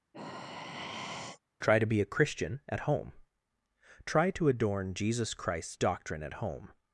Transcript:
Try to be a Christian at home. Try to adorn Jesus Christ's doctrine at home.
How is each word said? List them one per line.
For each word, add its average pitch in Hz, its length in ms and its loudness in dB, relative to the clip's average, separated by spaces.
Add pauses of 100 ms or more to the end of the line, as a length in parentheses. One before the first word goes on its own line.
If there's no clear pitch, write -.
(1600)
Try 110 160 8
to 110 80 6
be 107 160 4
a 95 40 2
Christian 131 640 0
at - 140 -4
home. 131 300 -2 (920)
Try 175 280 2
to 160 160 2
adorn 101 480 2
Jesus 113 400 0
Christ's - 400 -4
doctrine 90 480 0
at 71 180 -8
home. 95 300 -6 (240)